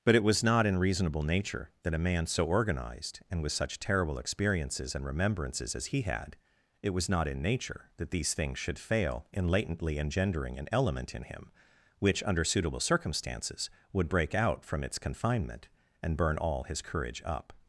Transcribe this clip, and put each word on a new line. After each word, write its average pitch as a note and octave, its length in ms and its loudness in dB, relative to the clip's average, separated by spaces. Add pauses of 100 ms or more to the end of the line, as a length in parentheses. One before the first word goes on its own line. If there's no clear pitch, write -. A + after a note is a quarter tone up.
But A2+ 120 8
it A2+ 80 6
was G#2 200 6
not A2+ 220 6
in F#2+ 140 4
reasonable F2+ 420 2
nature E2+ 480 0 (140)
that E2 100 2
a D#2+ 60 0
man F2 260 2
so E2 220 0
organized, D#2+ 720 0 (100)
and E2+ 140 -2
with D2 80 0
such - 260 -2
terrible F2 400 0
experiences D2+ 800 -2
and C#2 100 -4
remembrances D2 720 -2
as - 120 -6
he C#3 140 0
had; B1+ 360 -4 (440)
it G#2 80 0
was F#2 180 0
not E2+ 200 2
in C2+ 160 -4
nature - 540 -4
that E2+ 120 -4
these E2+ 220 0
things C2+ 260 -2
should - 200 -4
fail D#2 560 -2
in F2+ 140 2
latently E2 500 0
engendering D2 600 0
an C#2+ 140 -8
element D#2+ 420 0
in A#1+ 100 -10
him, - 280 -14 (460)
which, G2 260 2
under E2+ 220 2
suitable D#2+ 340 0
circumstances, - 880 -4 (240)
would F#2 160 2
break D#2+ 260 2
out F#2+ 300 0
from D2+ 180 -4
its C2 160 -6
confinement, D#2+ 680 -4 (340)
and D#2+ 140 -2
burn D#2+ 220 2
all C#2+ 260 -2
his - 160 -6
courage B1 460 -6
up. - 260 -6 (160)